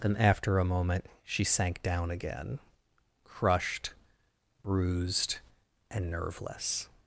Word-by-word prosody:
Then 105 -1 +2
after 100 -2 +5
a 95 - +4
moment, 90 0 0 0.2
she - - 0
sank 90 -1 +3
down 85 -1 -1
again, 85 - -6 0.6
crushed, - - +1 0.7
bruised 90 -1 +1 0.5
and 90 -7 -3
nerveless. 85 0 -3
90 Hz, 100 wpm, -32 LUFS, 90-95 Hz, 0.7 s, after